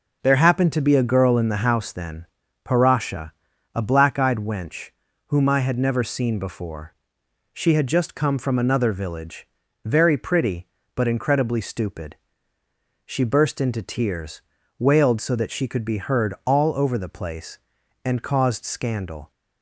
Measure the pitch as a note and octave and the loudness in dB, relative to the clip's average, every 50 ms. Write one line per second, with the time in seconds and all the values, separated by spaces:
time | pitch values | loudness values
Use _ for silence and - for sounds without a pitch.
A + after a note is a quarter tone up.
0 | _ _ _ _ - C3 C3+ C3 D#3 E3+ E3+ - F#3 E3 - D#3 C3+ C#3+ C#3+ C3+ | _ _ _ _ 2 2 4 6 6 4 4 4 2 2 2 2 2 4 4 4
1 | B2 A#2 B2+ B2+ C3 B2+ A#2+ A#2+ A2+ A2+ G#2+ G2 G#2+ B2 A#2+ A#2 G2+ - - F2+ | 4 4 4 4 4 6 4 4 2 0 0 0 0 0 0 0 -2 -6 -8 -8
2 | E2+ E2 D#2 D#2+ E2 _ _ _ _ _ _ _ _ - C3 A#2+ B2 C3 C3 A#2 | -8 -8 -8 -12 -14 _ _ _ _ _ _ _ _ 0 2 4 4 4 4 2
3 | - - G2 E2+ D#2+ - _ _ _ _ _ _ _ _ _ A#2 A2 G2 C3 C#3 | 0 -6 -8 -8 -10 -12 _ _ _ _ _ _ _ _ _ -6 -2 2 4 4
4 | C#3 C#3+ - - C3 C3 B2 A2 G#2 G#2+ A2 F#2+ F2 D#2+ - - - - _ _ | 4 4 2 0 0 0 0 -2 -4 -4 -4 -6 -6 -8 -12 -16 -18 -18 _ _
5 | _ _ _ _ _ _ C#3+ D3 C#3 C#3 C#3 C#3 B2+ C3+ B2+ A#2+ C3 C3+ B2 B2+ | _ _ _ _ _ _ 0 2 4 4 2 2 0 0 -2 0 0 0 0 0
6 | A#2 - - - B2 A#2+ A2+ G2+ F2+ F2+ - - F2+ E2 D#2 D2+ D#2 D#2 _ _ | -2 -2 -4 -4 -2 -2 -2 -2 -4 -6 -8 -8 -10 -8 -8 -10 -12 -14 _ _
7 | _ _ _ _ _ _ _ _ _ _ _ - - E3+ D3+ D#3 D3 B2 D3+ F3 | _ _ _ _ _ _ _ _ _ _ _ -2 0 2 2 2 2 2 0 0
8 | E3 - - - D#3 D3 C#3 C3 - C#3 B2+ B2 A#2+ B2+ C3+ C3 B2 A2+ G2+ F#2 | 0 -2 -6 -4 -2 -2 -2 0 0 0 0 2 2 2 2 2 2 0 0 -2
9 | G2 F2+ E2+ E2 D#2+ E2 - - - _ _ _ _ _ _ _ _ A2 B2 D#3 | -4 -6 -6 -8 -10 -10 -14 -18 -20 _ _ _ _ _ _ _ _ 0 2 4
10 | E3 E3+ D#3 - - - F3+ F3 C3+ G#2+ F2+ E2+ - _ _ _ _ _ _ - | 4 4 2 0 0 0 0 2 2 0 -2 -4 -10 _ _ _ _ _ _ -2
11 | B2 A#2 A#2 A2 - - C#3+ C#3 B2+ A2+ A#2+ A#2 G#2 - - - A2+ G2+ _ - | 0 0 0 -2 0 0 0 2 2 0 0 -2 -4 -4 -4 -4 -4 -4 _ -8
12 | D#2+ D2+ - _ _ _ _ _ _ _ _ _ _ _ _ _ _ _ _ _ | -12 -12 -14 _ _ _ _ _ _ _ _ _ _ _ _ _ _ _ _ _
13 | _ - - - C3 A2+ C#3 D3 D3+ - - - C#3 C3 A#2 A#2 F#2+ - - - | _ -10 -4 -4 -2 0 2 2 2 2 0 -2 -2 -2 -2 -4 -8 -8 -6 -4
14 | A#2+ G#2 F2+ E2 D#2+ D2+ - - _ _ _ _ _ _ _ _ A#2+ C3+ C#3+ D#3 | -2 -2 -4 -6 -8 -10 -14 -18 _ _ _ _ _ _ _ _ 2 4 4 4
15 | D3 B2+ A#2 A2 - - B2+ A2+ A2+ - - - C3+ B2 - B2 A2 A2 A2 G2+ | 4 4 2 0 -2 -4 -2 -2 -2 -4 -4 -6 -6 -4 -4 -4 -2 -2 -4 -4
16 | - - C3+ A#2+ A2 G#2 F#2 _ _ - C#3 C#3+ D3 D#3+ - C#3 C#3+ C3+ B2 A2 | -2 -2 0 0 0 -2 -4 _ _ 0 2 2 2 0 0 0 -2 0 0 -4
17 | F#2 E2+ - - G2+ E2+ D#2+ E2+ - - - _ _ _ _ _ _ _ _ _ | -4 -6 -8 -8 -8 -6 -6 -8 -12 -14 -18 _ _ _ _ _ _ _ _ _
18 | _ B2+ B2 A#2+ - - C#3+ C3+ C3 B2+ A2+ - - - - - - A#2 A2+ G#2 | _ -4 -2 -2 -2 -2 0 2 2 2 0 -2 -8 -12 -8 -6 -4 -4 -4 -4
19 | F#2+ E2+ E2 D2+ D2 _ _ _ _ _ _ _ | -6 -8 -10 -12 -14 _ _ _ _ _ _ _